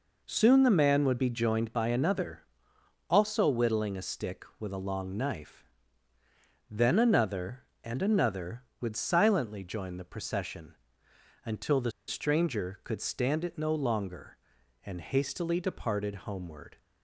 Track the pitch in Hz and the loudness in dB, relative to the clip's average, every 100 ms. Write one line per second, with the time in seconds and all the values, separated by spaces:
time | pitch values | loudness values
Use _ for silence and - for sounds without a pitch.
0 | _ _ - - 226 269 262 180 143 143 | _ _ -8 4 6 8 6 6 6 4
1 | 139 127 127 120 117 110 113 117 117 120 | 4 2 0 0 0 2 0 0 0 2
2 | 156 170 87 82 _ _ _ _ _ _ | 0 0 -4 -8 _ _ _ _ _ _
3 | _ 185 208 - 170 120 120 110 107 95 | _ 2 2 2 2 4 2 2 0 -4
4 | - - 95 92 - _ 104 95 95 95 | -6 -6 -6 -6 -16 _ -6 -4 -4 -4
5 | 92 98 139 87 76 - _ _ _ _ | -4 -4 -4 -6 -10 -20 _ _ _ _
6 | _ _ _ _ _ _ _ 107 120 180 | _ _ _ _ _ _ _ 2 4 4
7 | 240 160 107 95 92 127 _ _ 120 123 | 4 4 2 -2 -6 -10 _ _ -8 -2
8 | 202 208 120 92 87 120 _ _ 117 107 | 0 2 2 0 -6 -10 _ _ -6 -4
9 | - 170 214 190 113 104 92 107 92 90 | 0 4 4 2 -2 -8 -6 -6 -4 -6
10 | 90 110 - 107 90 87 78 _ _ _ | -8 -10 -4 -2 -4 -10 -14 _ _ _
11 | _ _ _ _ - 110 - 139 120 - | _ _ _ _ -6 -6 0 0 0 -4
12 | - - 147 151 170 113 90 98 - 110 | -10 -6 0 2 2 -2 -4 -8 -8 -6
13 | - - 123 156 170 - 156 156 131 110 | -4 -2 -2 0 -4 -4 -2 0 0 0
14 | 95 85 - - _ _ _ _ - 90 | -2 -8 -16 -20 _ _ _ _ -8 -8
15 | - 135 143 - 165 175 175 - 117 104 | -2 -2 -2 -6 -2 -2 -2 -4 -2 -2
16 | 101 98 - 98 87 76 - - _ _ | -2 -6 -6 -6 -6 -10 -16 -20 _ _